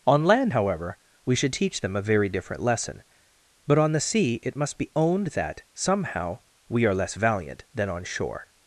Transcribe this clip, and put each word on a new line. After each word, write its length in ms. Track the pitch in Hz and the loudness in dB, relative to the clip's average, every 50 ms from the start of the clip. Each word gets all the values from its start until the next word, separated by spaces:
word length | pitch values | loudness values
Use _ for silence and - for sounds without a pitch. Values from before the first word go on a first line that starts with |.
| _ | _
On 180 | 127 139 147 156 | 4 4 4 6
land, 280 | 180 214 262 269 226 | 4 4 4 2 2
however, 460 | 127 120 101 98 90 80 85 90 98 _ _ _ _ _ _ | 2 2 2 2 0 -2 -6 -8 -10 _ _ _ _ _ _
we 100 | 127 127 | 0 0
should 160 | - - 135 | 2 2 -2
teach 300 | - - 196 190 - - | 0 0 -2 -2 0 -4
them 160 | - 95 95 | -4 -2 -2
a 40 | 104 | -2
very 280 | 98 107 107 104 104 98 | 0 2 2 2 2 2
different 340 | 92 92 - - - 65 92 | -2 -4 -6 -6 -8 -2 0
lesson; 400 | 120 117 - - - - - - _ _ _ _ _ _ _ _ _ _ _ _ | 0 0 0 -4 -10 -10 -14 -18 _ _ _ _ _ _ _ _ _ _ _ _
but 100 | - 147 | 2 4
on 140 | 151 156 156 | 4 4 2
the 80 | 156 151 | 2 0
sea 400 | - - - 226 185 123 117 - - | -2 2 2 2 2 2 0 -2 -4
it 120 | 135 - | -6 -4
must 220 | 135 147 143 - | -4 -6 -6 -4
be 160 | - 143 - _ | -6 -8 -4 _
owned 340 | 151 160 165 180 196 202 | 0 2 2 2 0 -2
that, 360 | 156 - - 85 151 - - - _ _ | -4 -4 -4 -4 -4 -6 -12 -18 _ _
somehow, 680 | - - - 190 208 175 - - 85 87 87 87 - _ _ _ _ _ _ | -4 -2 0 0 0 -2 -4 -4 -4 -4 -4 -6 -10 _ _ _ _ _ _
we 160 | 117 117 117 | 0 2 2
are 80 | 104 95 | 2 2
less 220 | 95 92 - - | 2 -2 -4 -2
valiant 500 | 92 107 113 110 95 80 69 65 - - _ _ | 0 0 0 0 0 -6 -10 -14 -16 -18 _ _
than 160 | 113 101 98 | -4 -4 -4
on 140 | 85 87 90 | -4 -8 -8
shore." 440 | - - - 90 62 53 - - _ _ _ _ | -8 -6 -4 -4 -4 -6 -10 -14 _ _ _ _